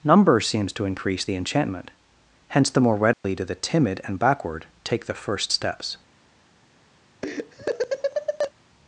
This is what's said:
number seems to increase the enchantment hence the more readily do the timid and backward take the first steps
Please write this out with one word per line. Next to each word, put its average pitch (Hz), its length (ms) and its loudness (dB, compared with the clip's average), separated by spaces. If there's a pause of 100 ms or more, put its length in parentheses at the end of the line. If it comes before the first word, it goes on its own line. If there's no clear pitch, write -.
number 156 360 8
seems 101 340 -2
to 101 120 -2
increase 95 400 -4
the 101 120 -4
enchantment 92 560 -4 (580)
hence 139 220 2
the - 80 2
more 117 180 4
readily 104 380 0
do 95 80 -6
the 92 140 -6
timid 120 480 0
and 95 160 -6
backward 95 480 -2 (160)
take 117 220 -4
the 104 100 -8
first - 360 -6
steps - 460 -4 (3000)